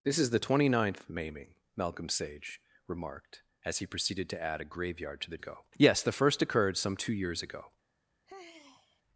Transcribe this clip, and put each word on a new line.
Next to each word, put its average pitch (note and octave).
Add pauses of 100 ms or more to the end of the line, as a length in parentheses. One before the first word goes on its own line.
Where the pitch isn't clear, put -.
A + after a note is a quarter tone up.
"This C#3
is C#3
the A2+
twenty C#3+
ninth A2+
maiming?" D#2 (180)
Malcolm E2+
Sage - (280)
remarked, D#2+ (200)
as D#2+
he G2
proceeded F#2
to F2
add D#2
a D2+
graveyard E2
to -
the E2
ago. - (100)
"Yes, B2
the -
first C#3+
occurred G2+
some G2
two -
years F2+
ago." - (1400)